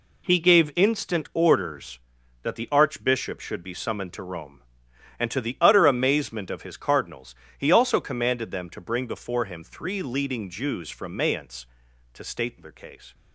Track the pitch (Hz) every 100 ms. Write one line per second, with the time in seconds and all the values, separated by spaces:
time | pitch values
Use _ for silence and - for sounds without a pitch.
0 | _ _ - 180 175 175 147 175 208 220
1 | - 175 147 165 170 127 87 71 - -
2 | _ _ _ _ 117 110 113 147 151 -
3 | 117 131 - 82 - 98 90 87 - 104
4 | 95 98 92 90 71 69 _ _ _ _
5 | - - 120 135 113 - 175 208 160 123
6 | 131 147 139 110 95 92 95 - - 143
7 | 90 69 65 - - _ 139 190 254 190
8 | - 123 120 120 107 92 90 - 92 120
9 | 123 107 - 120 104 85 82 - 170 202
10 | 143 135 139 123 98 87 143 107 80 -
11 | 90 98 156 92 69 - - _ _ _
12 | _ - - - 120 120 82 - 82 69
13 | - _ _